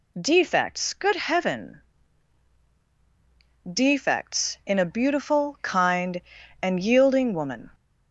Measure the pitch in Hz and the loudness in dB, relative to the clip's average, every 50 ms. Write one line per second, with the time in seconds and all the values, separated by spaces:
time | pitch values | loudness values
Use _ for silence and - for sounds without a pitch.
0 | _ _ _ 180 170 - 320 370 320 - - 151 120 87 - - - - - _ | _ _ _ -8 0 2 4 4 4 4 0 0 0 0 -6 -6 -8 -8 -6 _
1 | - 392 415 320 - - 311 349 339 185 139 113 90 60 - 151 _ _ _ _ | -2 -2 0 0 -2 -2 -2 0 0 -2 -4 -4 -10 -16 -18 -20 _ _ _ _
2 | _ _ _ _ _ _ _ _ _ _ _ _ _ _ _ _ _ _ _ _ | _ _ _ _ _ _ _ _ _ _ _ _ _ _ _ _ _ _ _ _
3 | _ _ _ _ _ _ _ _ _ _ _ _ _ 180 175 220 262 277 285 262 | _ _ _ _ _ _ _ _ _ _ _ _ _ -10 -2 0 2 2 2 2
4 | - 160 131 107 - _ - - - - - _ _ - 196 196 180 170 - 226 | 0 0 -2 -2 -4 _ -8 -6 -6 -6 -8 _ _ -2 0 0 0 -2 -2 -2
5 | 254 277 285 285 - - 294 294 285 294 277 _ - - - 185 180 180 180 180 | 0 0 0 -2 -2 0 0 0 0 -2 -6 _ -10 -2 0 2 2 2 2 0
6 | 180 180 175 180 _ - - - - - - - - 190 185 175 180 220 247 254 | -2 -4 -6 -8 _ -14 -20 -20 -20 -20 -10 -6 -4 -2 -2 -2 0 4 4 6
7 | 269 269 262 262 262 240 196 160 147 135 123 110 101 - - _ _ _ _ _ | 6 6 4 2 0 0 -2 -2 -4 -6 -8 -10 -14 -20 -20 _ _ _ _ _
8 | _ _ | _ _